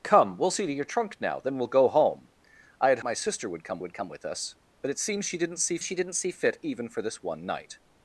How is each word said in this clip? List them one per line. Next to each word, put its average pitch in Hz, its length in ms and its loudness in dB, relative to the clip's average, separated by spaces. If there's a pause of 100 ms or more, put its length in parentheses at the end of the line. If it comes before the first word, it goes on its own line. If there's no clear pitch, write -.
"Come, 110 340 6
we'll 165 140 2
see 208 140 -2
to 143 80 -4
your 139 120 -4
trunk 226 340 -4
now, 76 200 -2
then 135 180 -4
we'll 120 100 0
go 131 200 8
home. 107 420 4 (500)
I 135 100 4
had 127 140 4
my 120 100 -4
sister 123 360 -4
would 85 160 -8
come 90 160 -8
would 90 140 -10
come 98 160 -8
with 76 160 -16
us; - 320 -8 (260)
but 135 80 -2
it 139 80 -4
seems 202 260 -4
she - 140 -6
didn't 170 200 -2
see 170 240 -2
she - 140 -6
didn't 180 180 -2
see 180 180 -2
fit - 320 0
even 120 260 -6
for 113 120 -6
this 101 220 -6
one 82 220 -6
night." - 340 -8 (260)